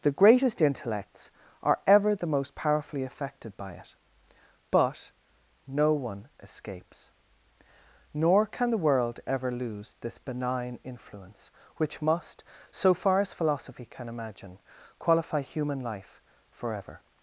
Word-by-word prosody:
The 145 - +3
greatest 220 - +7
intellects 115 -8 -1 0.3
are - - +3
ever 205 +1 +7
the 185 - -5
most 140 -3 -1
powerfully 150 -2 -1
affected 130 -5 -8
by 95 -2 -9
it; - - -15 0.8
but - - +2 0.6
no 150 +3 +3
one 120 -5 -4
escapes. 95 -4 -6 1.0
Nor 175 +8 +5
can 240 +3 -1
the 220 -8 0
world 125 -5 +2
ever 130 -1 -1
lose 115 -4 -6
this 115 - -6
benign 125 -1 -4
influence, 105 -6 -13 0.3
which 155 0 -1
must, 160 +3 0 0.3
so 190 -1 +5
far 185 +2 +2
as 200 -1 +1
philosophy 150 -5 -2
can 120 +1 -11
imagine, 110 -5 -10 0.4
qualify 165 -2 +2
human 145 0 -3
life 110 -6 -9 0.3
forever. - - -8
140 Hz, 125 wpm, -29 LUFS, 120-160 Hz, 1.0 s, greatest